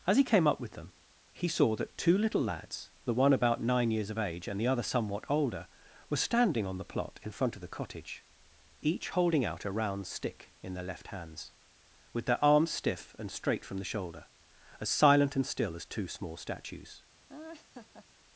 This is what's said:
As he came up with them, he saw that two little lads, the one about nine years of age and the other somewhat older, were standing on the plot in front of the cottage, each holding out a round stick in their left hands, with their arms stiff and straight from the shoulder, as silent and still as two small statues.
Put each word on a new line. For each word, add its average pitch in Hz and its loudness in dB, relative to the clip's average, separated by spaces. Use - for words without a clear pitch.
As 208 6
he 277 6
came 175 6
up 147 2
with 120 -6
them, 85 -12
he - -4
saw 120 4
that - -6
two 175 4
little 214 2
lads, - -4
the 123 0
one 135 6
about 120 2
nine 120 2
years 107 -2
of 104 -4
age 87 -4
and 101 -2
the 113 2
other 123 2
somewhat 107 -2
older, 131 0
were 143 0
standing 185 2
on 95 -2
the 92 -4
plot - -6
in 107 -6
front 123 0
of 90 -10
the 87 -8
cottage, - -10
each 160 -2
holding 165 2
out 85 -4
a 98 -2
round 101 -2
stick - -8
in 92 -6
their 90 -4
left 92 -8
hands, 82 -10
with 117 -4
their 123 2
arms 147 6
stiff - -4
and 104 -6
straight - -2
from 98 -8
the 95 -4
shoulder, 87 -6
as 107 -4
silent 143 6
and 135 2
still 92 -2
as 85 -10
two 98 -4
small 85 -8
statues. - -10